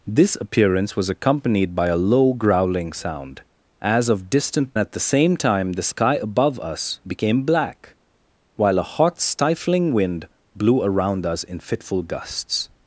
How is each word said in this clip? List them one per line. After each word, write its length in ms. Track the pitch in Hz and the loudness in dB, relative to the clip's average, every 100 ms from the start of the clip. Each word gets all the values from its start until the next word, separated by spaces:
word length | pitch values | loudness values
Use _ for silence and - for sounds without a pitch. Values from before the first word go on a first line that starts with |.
| - | 0
This 280 | 110 196 - | 4 4 2
appearance 540 | - - 101 92 98 | -2 2 4 2 0
was 160 | - 95 | -2 -4
accompanied 640 | 90 135 143 135 101 92 | 0 0 0 0 2 0
by 120 | 90 87 | 0 0
a 80 | |
low 380 | 87 92 127 131 | 2 2 4 4
growling 580 | 123 107 92 95 90 85 | 2 2 4 2 -2 -4
sound, 520 | - 87 76 67 67 - _ _ _ | -8 -8 -8 -12 -16 -20 _ _ _
as 280 | 104 113 120 | 0 0 2
of 220 | 101 95 | -2 0
distant 440 | 139 - 151 131 107 | -2 0 -2 -2 -2
at 140 | 101 | -2
the 80 | - | -4
same 380 | - 139 165 180 | 0 2 2 2
time 360 | 127 101 92 | 2 2 0
the 100 | 90 | -2
sky 360 | - - 117 143 | -6 0 0 0
above 380 | 107 104 143 123 | 0 2 0 0
us 400 | 82 82 - - 92 | -8 -8 -10 -10 -10
became 360 | 90 107 123 | -2 0 2
black, 520 | 135 160 107 - - _ _ _ _ _ _ - | 2 0 -2 -10 -20 _ _ _ _ _ _ 0
while 220 | 101 92 | 2 2
a 100 | 85 | -2
hot, 320 | - 165 - | 0 0 0
stifling 720 | - - 143 165 - 180 170 | -8 -2 0 0 0 0 2
wind 340 | 113 92 87 - _ _ | 2 0 -4 -10 _ _
blew 300 | 98 104 127 | 0 2 2
around 420 | 98 95 95 98 | 2 0 0 -2
us 200 | 85 82 | -4 -6
in 160 | - 87 | -8 -12
fitful 420 | - - - 95 | -6 -8 -4 -6
gusts. 680 | 82 71 - - - - - _ | -4 -8 -8 -12 -8 -8 -8 _